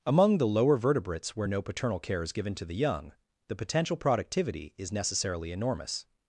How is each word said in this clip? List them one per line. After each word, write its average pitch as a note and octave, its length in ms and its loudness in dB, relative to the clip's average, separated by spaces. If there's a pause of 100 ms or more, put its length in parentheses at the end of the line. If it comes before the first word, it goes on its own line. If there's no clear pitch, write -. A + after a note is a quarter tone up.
Among F#3+ 360 6
the B2+ 80 4
lower A#2+ 300 6
vertebrates G#2+ 580 0
where G#2 120 -2
no G2 160 0
paternal G2+ 380 -4
care F2+ 220 -2
is E2 100 -4
given G2+ 220 -4
to F#2+ 100 -8
the E2+ 100 -8
young F#2 380 -2 (360)
the G#2+ 80 -4
potential D#3+ 400 -2
productivity G#2+ 840 -2
is F#2 140 -8
necessarily F#2 600 -2
enormous. F#2+ 540 -4 (240)